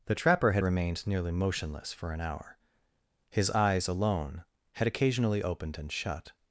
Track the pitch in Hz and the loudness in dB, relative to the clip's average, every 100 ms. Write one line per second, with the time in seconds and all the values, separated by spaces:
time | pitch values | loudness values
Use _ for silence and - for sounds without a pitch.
0 | - 107 165 175 117 98 95 90 87 85 | -2 0 4 4 4 4 4 2 0 -2
1 | - 98 85 87 95 - 78 73 - - | -2 0 0 0 0 -2 -6 -8 -12 -8
2 | 85 80 82 76 - - _ _ _ _ | -6 -4 -6 -6 -12 -20 _ _ _ _
3 | _ _ _ - 95 110 104 95 - 90 | _ _ _ 0 0 2 2 2 0 0
4 | 107 92 71 80 - _ _ - 113 - | 2 0 -2 -8 -14 _ _ -2 -2 2
5 | 135 127 113 104 90 82 78 76 76 - | 2 2 2 2 -2 -4 -6 -6 -8 -6
6 | 101 76 - _ _ | -6 -8 -10 _ _